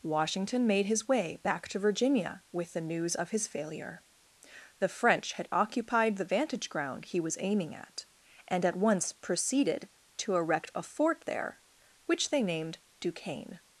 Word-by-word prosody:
Washington 190 +10 +1
made 200 -2 +4
his 225 +1 +1
way 265 - +2
back - - -1
to 210 - -3
Virginia 210 +1 +2
with 175 -1 -5
the 175 - -3
news 165 +1 -2
of 170 0 -2
his 220 -1 0
failure. 155 -1 -8 0.8
The - - +2
French - - +3
had - - -7
occupied 230 -3 +2
the 190 - -2
vantage 295 - 0
ground 145 -6 -5
he 180 - -2
was 165 -1 -1
aiming 190 -3 -1
at - - -11 0.4
and 185 0 +1
at 175 -1 +3
once 200 -2 +3
proceeded 260 +11 +1 0.3
to 200 -4 0
erect 165 -2 +1
a - - -4
fort 320 +2 0
there, - - -5 0.5
which 340 0 +2
they 290 -4 +3
named 160 -3 -3 0.2
Duquesne. 175 -3 -7
195 Hz, 160 wpm, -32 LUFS, 170-230 Hz, 0.8 s, made